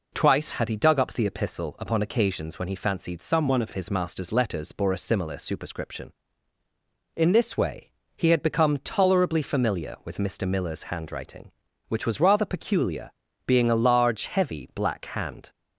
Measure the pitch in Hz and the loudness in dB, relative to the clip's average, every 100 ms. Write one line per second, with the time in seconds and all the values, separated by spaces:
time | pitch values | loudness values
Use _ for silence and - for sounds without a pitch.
0 | _ - 151 135 - - 117 107 156 147 | _ 2 4 4 0 -2 -2 2 4 4
1 | 127 - 101 - 101 - 80 - - 110 | 0 0 -2 0 -4 -2 -6 -6 -2 0
2 | 104 123 98 - 80 - 92 98 104 95 | 0 0 0 0 -8 -6 -6 -2 -2 -4
3 | - 87 - 165 143 131 110 101 90 98 | -6 -8 0 0 2 0 0 -4 -2 -2
4 | 87 - 90 117 123 78 78 - 98 90 | -2 -4 -2 0 0 -4 -6 -2 0 2
5 | - 107 82 71 - 95 80 - 80 - | 2 0 -2 -6 -6 -6 -6 -8 -8 -10
6 | 65 _ _ _ _ _ _ _ _ _ | -12 _ _ _ _ _ _ _ _ _
7 | _ - 165 208 226 - 82 - _ _ | _ 0 4 4 2 0 0 -2 _ _
8 | _ _ 160 165 156 - 151 143 - - | _ _ 2 4 2 2 2 2 0 2
9 | 185 185 180 160 139 139 120 95 67 - | 4 4 4 0 0 2 2 0 -4 -8
10 | - 90 98 - 95 95 90 80 - 87 | -8 -2 -2 0 0 0 -2 -4 -4 -6
11 | 80 69 67 - - _ _ _ _ 113 | -4 -8 -10 -14 -18 _ _ _ _ -2
12 | - 107 180 202 208 175 - 190 110 73 | -2 2 4 4 0 -4 -2 0 0 -2
13 | 55 _ _ _ - 127 120 117 120 123 | -8 _ _ _ 2 2 4 4 4 4
14 | 120 113 - 196 165 78 62 - 101 - | 2 0 -4 -2 -2 -4 -10 -4 -4 -4
15 | - 110 80 65 - _ _ | -8 -6 -6 -8 -18 _ _